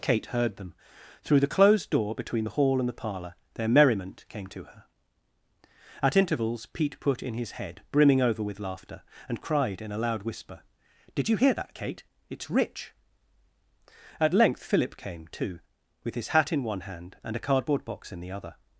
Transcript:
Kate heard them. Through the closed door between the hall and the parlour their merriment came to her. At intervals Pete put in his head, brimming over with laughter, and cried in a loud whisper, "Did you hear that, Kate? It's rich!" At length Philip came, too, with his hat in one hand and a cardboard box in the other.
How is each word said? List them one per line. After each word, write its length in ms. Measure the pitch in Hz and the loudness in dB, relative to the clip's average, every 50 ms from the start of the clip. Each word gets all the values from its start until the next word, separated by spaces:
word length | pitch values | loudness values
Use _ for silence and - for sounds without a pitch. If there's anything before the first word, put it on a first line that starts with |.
Kate 260 | - - 123 110 - | 2 2 0 0 0
heard 300 | - - 120 120 113 101 | -2 -2 -2 -2 -2 -2
them. 160 | - 98 90 - _ _ - - - - - - _ _ | -6 -12 -12 -12 _ _ -20 -20 -20 -20 -20 -20 _ _
Through 180 | - 147 139 | 4 4 4
the 120 | 135 143 - | 4 2 4
closed 380 | - 196 202 214 202 - _ | 6 6 6 6 4 2 _
door 240 | - 127 107 104 113 | 0 0 0 0 -4
between 300 | - 113 - - 113 110 | -6 -6 -4 -2 -2 -2
the 120 | 107 - | -2 0
hall 240 | - 143 135 135 131 | 0 2 2 2 0
and 80 | 123 | 0
the 60 | 123 123 | -2 -4
parlour 420 | - - 110 98 92 87 87 - _ _ _ _ | -4 -6 -6 -6 -6 -8 -10 -12 _ _ _ _
their 120 | - 113 | -4 0
merriment 560 | 110 117 143 151 135 113 98 92 92 - - - _ | 4 6 6 6 6 4 0 -4 -8 -12 -16 -20 _
came 180 | - 110 95 | -12 -10 -10
to 160 | 92 - 95 87 | -10 -10 -12 -12
her. 200 | - - 107 - _ _ _ _ _ _ _ _ _ _ _ _ _ _ _ _ _ _ _ - - - - | -12 -18 -20 -20 _ _ _ _ _ _ _ _ _ _ _ _ _ _ _ _ _ _ _ -20 -20 -6 0
At 140 | - 135 - | 0 4 4
intervals 500 | 190 196 - 160 120 113 113 117 117 - | 4 2 2 0 0 0 -2 -2 -6 -10
Pete 320 | _ _ - 156 143 - _ | _ _ -2 -2 -2 -2 _
put 200 | - 143 131 - | 0 0 0 0
in 120 | - 131 110 | -4 -6 -4
his 180 | 120 120 - | -6 -6 -6
head, 300 | - - 107 87 - - - _ | -6 -8 -8 -8 -10 -14 -16 _
brimming 320 | - 147 151 143 135 131 | 4 6 8 8 8 6
over 200 | 127 120 110 107 | 4 2 2 0
with 180 | 107 104 98 - | -2 -4 -4 -6
laughter, 420 | 101 95 92 - - - - 85 _ _ - - - - | -6 -6 -6 -8 -10 -14 -14 -14 _ _ -20 -20 -8 -8
and 120 | 120 - | -8 -6
cried 420 | - - 156 147 131 107 95 - | -4 -2 0 0 0 0 -2 -6
in 80 | 107 104 | -6 -6
a 80 | 104 107 | -4 -2
loud 240 | 117 117 113 107 | -2 -2 -2 -2
whisper, 400 | 98 110 107 - - - 90 - _ _ _ _ _ _ _ _ _ - _ | -4 -6 -6 -6 -12 -14 -16 -16 _ _ _ _ _ _ _ _ _ -6 _
"Did 120 | 143 135 - | -4 0 0
you 80 | 226 | 2
hear 200 | 165 247 277 220 | 4 4 2 2
that, 200 | - - - _ | 0 -4 -8 _
Kate? 300 | - 107 110 185 - - _ _ _ _ | -8 -8 -8 -8 -8 -16 _ _ _ _
It's 220 | _ - - - - | _ -12 -12 -8 -2
rich!" 420 | 160 247 - - _ - - - _ _ _ _ _ _ _ _ _ _ _ _ _ _ _ _ _ _ _ - - - - - - - | 0 0 0 0 _ -16 -16 -16 _ _ _ _ _ _ _ _ _ _ _ _ _ _ _ _ _ _ _ -20 -20 -20 -20 -20 -2 0
At 140 | 156 151 156 | 0 2 6
length 280 | 214 233 156 123 - | 6 4 4 4 -2
Philip 360 | - - - 175 127 - - | -2 0 2 2 2 0 -4
came, 300 | - - 101 87 82 82 | -10 -10 -10 -10 -10 -12
too, 320 | - - - 135 101 87 82 _ _ _ _ _ _ _ _ _ | -14 -6 -4 -4 -4 -4 -8 _ _ _ _ _ _ _ _ _
with 120 | 117 - | -6 -6
his 120 | 123 101 | -6 -6
hat 240 | - - 156 147 - | 0 0 0 2 2
in 120 | 170 143 127 | -2 -2 -2
one 180 | 113 104 95 | -2 -4 -4
hand 340 | - 98 92 85 87 92 - - - | -6 -8 -10 -10 -10 -14 -16 -12 -8
and 120 | 117 107 | -6 -6
a 100 | 113 - | -6 -2
cardboard 400 | - 139 135 127 - 147 135 - | 0 0 0 2 0 -2 -2 -2
box 260 | - 104 - - - | -6 -10 -10 -10 -12
in 80 | 95 87 | -10 -10
the 120 | 87 90 | -8 -8
other. 240 | 95 101 - 87 - _ _ _ _ | -8 -10 -10 -12 -14 _ _ _ _